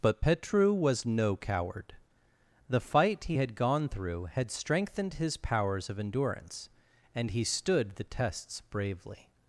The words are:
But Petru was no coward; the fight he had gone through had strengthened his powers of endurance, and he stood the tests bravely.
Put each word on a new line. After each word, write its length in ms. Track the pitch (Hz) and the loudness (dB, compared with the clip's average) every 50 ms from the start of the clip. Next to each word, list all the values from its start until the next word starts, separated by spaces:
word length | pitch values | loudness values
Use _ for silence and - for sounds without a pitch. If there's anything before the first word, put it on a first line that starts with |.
But 220 | - 110 107 _ | 4 2 2 _
Petru 520 | - 147 170 170 - - - 202 196 202 | 4 2 2 2 0 2 4 6 6 6
was 320 | 208 190 160 139 127 113 - | 4 4 2 2 2 2 0
no 320 | 120 113 113 110 104 98 | 0 2 2 4 2 2
coward; 580 | - - - 101 90 87 92 - 101 - - - - - _ _ _ _ _ _ _ _ _ _ _ _ - | 0 -2 -2 -2 0 -2 -4 -6 -10 -14 -14 -20 -20 -20 _ _ _ _ _ _ _ _ _ _ _ _ 0
the 120 | 123 120 | 0 0
fight 440 | - - - 151 170 214 208 165 - | 0 4 4 4 6 4 2 -2 -4
he 140 | - 165 | -2 0
had 180 | 139 135 123 110 | 0 0 0 0
gone 340 | - 123 123 139 151 151 | 0 2 2 2 2 0
through 380 | 139 - 101 95 87 85 85 90 | -2 -4 -4 -4 -4 -4 -4 -6
had 260 | 85 - 127 131 113 | -4 -2 -4 -4 -2
strengthened 640 | - - - - 151 180 202 196 - - 196 190 151 | -6 -10 -2 0 0 0 0 -2 -4 -4 -4 -4 -4
his 220 | 143 165 160 - | -4 -4 -4 -4
powers 520 | - - - 123 110 104 98 98 95 - - | -6 -4 0 0 2 2 0 -2 -2 -4 -6
of 100 | 101 101 | -6 -6
endurance, 720 | 104 104 101 131 139 120 - - - 85 - - - - - _ _ _ _ _ _ _ _ | -6 -2 -2 -2 -2 -2 -2 -6 -10 -14 -14 -14 -16 -16 -20 _ _ _ _ _ _ _ _
and 160 | 120 120 110 | -4 -4 -2
he 140 | 101 117 110 | 0 0 0
stood 500 | - - - - - 185 151 113 101 - | 0 -2 -2 0 2 2 2 2 0 -4
the 80 | - | -10
tests 580 | - - - - 127 - - - - - - - | -10 -8 -4 -2 -2 -2 -2 -6 -12 -12 -14 -14
bravely. 680 | - _ - 104 101 101 95 90 - 98 101 - - _ _ _ _ | -14 _ -4 -4 -2 -2 -4 -8 -10 -16 -16 -16 -18 _ _ _ _